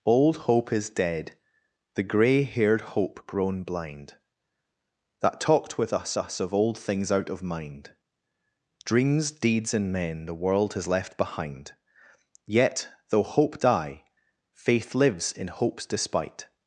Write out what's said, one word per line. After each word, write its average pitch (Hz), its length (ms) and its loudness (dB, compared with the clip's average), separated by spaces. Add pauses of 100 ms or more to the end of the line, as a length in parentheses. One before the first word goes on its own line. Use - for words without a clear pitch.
Old 143 320 4 (100)
hope 120 260 2
is 104 160 -2
dead, 85 480 -2 (580)
the 104 100 -2
grey 123 400 4
haired 110 360 2
hope - 460 -4
grown 95 380 -2
blind 78 500 -8 (1040)
That - 220 0
talked - 360 2
with 113 140 0
us - 240 -4
us - 240 -4
of 92 160 -2
old 110 240 2
things 98 320 -2
out 98 180 2
of 92 140 -8
mind, 78 480 -8 (960)
Dreams, 143 480 2
deeds 113 420 0
and 101 160 0
men 82 360 -4
the 85 80 -8
world 95 400 0
has 87 120 -4
left 92 300 -2
behind; 73 560 -4 (760)
Yet, 113 400 2 (220)
though 104 160 2
hope - 340 2
die, 82 460 0 (480)
faith - 420 0
lives 127 380 2
in 95 160 -8
hope's - 380 -4
despite. - 600 -4 (200)